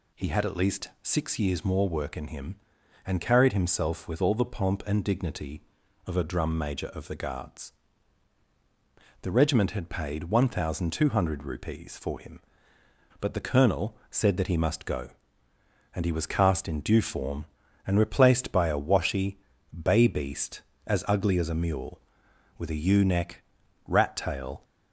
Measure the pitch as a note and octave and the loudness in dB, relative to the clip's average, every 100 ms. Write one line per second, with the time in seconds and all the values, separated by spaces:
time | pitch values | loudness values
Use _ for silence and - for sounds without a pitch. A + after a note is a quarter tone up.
0 | _ _ F#2 G2+ G2+ E2 G2 - - _ | _ _ -2 0 0 0 0 0 -10 _
1 | - - - - G2 F2+ G2+ F#2 G2 D#2+ | -2 -2 -2 -2 0 0 0 0 0 0
2 | D2 E2 D2+ D2+ C#2 G#2 _ _ _ _ | -4 -6 -8 -8 -8 -10 _ _ _ _
3 | - F#2 - B2 C3 G2+ E2+ - D#2+ E2 | -4 -2 4 4 6 4 0 0 -2 -2
4 | - D#2+ F#2+ G#2+ A#2 - F#2+ G2 - G2+ | -6 0 0 2 -2 0 0 0 -2 -2
5 | G2+ F#2 E2 - C#2+ D2+ _ _ _ _ | 0 -2 -4 -6 -10 -12 _ _ _ _
6 | - F2+ D#2+ F2 D#2+ D#2+ D2+ C#2+ - D#2+ | -4 -2 -2 0 0 0 -2 -6 -8 -10
7 | - D#2 C#2+ C2 - - - _ _ _ | -10 -8 -6 -6 -10 -14 -16 _ _ _
8 | _ _ _ _ _ _ _ _ _ _ | _ _ _ _ _ _ _ _ _ _
9 | _ _ F#2 G#2 C#3+ B2 F#2+ G#2 E2 - | _ _ 0 2 4 4 2 -2 -6 -6
10 | D2 D#2 E2+ A2 C3 - D#2+ D#2 E2+ - | -4 -6 0 0 2 0 -2 -2 -4 0
11 | D3+ A2+ E2+ D2 C#2 C2 - D2+ - - | 0 2 0 -4 -6 -8 -8 -12 -14 -10
12 | - D2 - - _ _ _ _ _ _ | -8 -8 -12 -18 _ _ _ _ _ _
13 | _ _ G2+ - - B2+ B2+ C#2+ G#2 - | _ _ -6 -4 2 4 4 2 -4 -8
14 | _ - G#2 F2+ F#2 E2+ E2 - - C2 | _ 0 2 2 0 2 0 -2 -6 -6
15 | B1 _ _ _ _ _ _ _ _ - | -6 _ _ _ _ _ _ _ _ -4
16 | E2+ D#2+ - - F#2+ F#2+ - D#2 C#2+ A2 | -2 -2 -4 2 4 4 -2 -4 4 4
17 | - - C2+ C#2+ D2 _ _ _ - G2+ | 4 -4 -4 -6 -10 _ _ _ 0 2
18 | A2 - B2+ B2 - F#2+ E2 D2 D2 F#2+ | 2 6 6 4 0 0 0 -2 2 2
19 | - G2 G2 - _ _ _ E2+ E2+ G#2 | 2 -2 -4 -6 _ _ _ -4 2 4
20 | A#2+ D#2+ C#2 C#2+ - - _ _ - G2+ | 4 2 -6 -6 -8 -8 _ _ -4 -2
21 | - G2+ G2+ F2+ E2 D#2+ E2+ C#2+ C2 - | 0 0 2 0 0 0 0 -2 -6 -12
22 | _ _ _ _ _ _ E2 D2+ E2+ G2+ | _ _ _ _ _ _ -4 0 4 6
23 | G2 F2 E2+ - _ _ _ _ - F#2 | 6 2 -2 -10 _ _ _ _ 2 2
24 | A2 - - C#2 C2 C#2+ _ _ _ | 2 -2 -6 -6 -6 -10 _ _ _